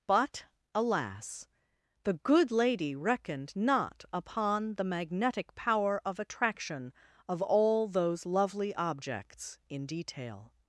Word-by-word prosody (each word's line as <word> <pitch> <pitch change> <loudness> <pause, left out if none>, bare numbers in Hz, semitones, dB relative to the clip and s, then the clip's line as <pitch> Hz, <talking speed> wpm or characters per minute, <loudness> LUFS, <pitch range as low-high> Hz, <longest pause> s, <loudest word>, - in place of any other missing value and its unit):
But, 200 +8 +3 0.3
alas, 150 - -1 0.6
the 200 - +2
good 275 - +5
lady 225 - +2
reckoned 150 - -2
not 255 +6 +2
upon 210 +4 -1
the 195 - -1
magnetic 185 +5 -2
power 205 -3 +2
of 195 +1 -4
attraction 180 - -2 0.4
of 180 0 -3
all 220 +3 +4
those 170 -3 0
lovely 200 +2 +1
objects 140 -10 -5
in 140 -1 -7
detail. 125 -9 -9
195 Hz, 110 wpm, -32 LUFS, 155-220 Hz, 0.6 s, good